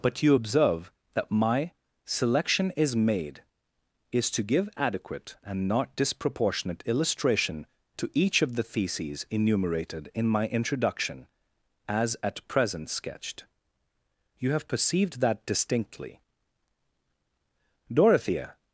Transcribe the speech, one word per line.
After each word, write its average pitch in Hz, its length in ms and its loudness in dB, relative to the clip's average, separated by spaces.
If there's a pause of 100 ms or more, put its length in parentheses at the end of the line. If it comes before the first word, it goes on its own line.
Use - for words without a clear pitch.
But - 220 0
you 147 120 8
observe 110 580 2 (220)
that - 180 -2
my 113 400 2 (340)
selection 147 680 0
is 139 200 0
made, 95 460 0 (720)
is 120 200 0
to 120 100 -2
give 143 340 0
adequate, 98 680 -6
and 95 240 -2
not 113 280 0
disproportionate 113 920 -2
illustration 113 800 0 (300)
to - 180 -4
each 185 280 2
of 123 140 -2
the 113 80 -2
theses 87 680 -4
enumerated 92 840 0
in 113 140 -2
my 110 200 0
introduction, 117 800 -2 (600)
as 113 360 0
at - 240 -6
present 92 420 0
sketched. - 540 -10 (920)
You 127 140 0
have 151 160 -2
perceived 170 520 0
that 117 260 2
distinctly, - 760 -4 (1700)
Dorothea?" 131 640 4 (180)